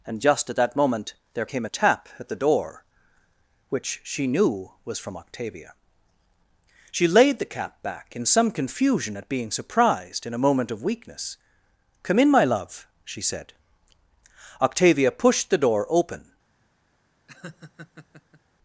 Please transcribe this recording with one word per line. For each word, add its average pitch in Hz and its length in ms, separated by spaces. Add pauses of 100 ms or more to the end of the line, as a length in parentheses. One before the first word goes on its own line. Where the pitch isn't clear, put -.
And 113 140
just 139 300
at 123 60
that 120 200
moment 127 380 (200)
there 113 120
came 117 220
a 107 100
tap - 360 (100)
at - 100
the 110 60
door, 107 480 (840)
which - 340
she - 240
knew 123 440 (140)
was 110 140
from 95 180
Octavia. 85 560 (1200)
She 175 160
laid 233 320
the - 60
cap - 380
back, - 320
in 120 100
some 220 260
confusion 135 640
at 101 120
being 120 220
surprised 117 720
in 120 80
a 120 60
moment 131 320
of 107 120
weakness. 175 540 (680)
"Come 190 160
in, 285 120
my 240 140
love," 107 420 (180)
she - 160
said. - 320 (1080)
Octavia 135 500
pushed - 400
the 180 80
door 113 300
open 160 440 (2250)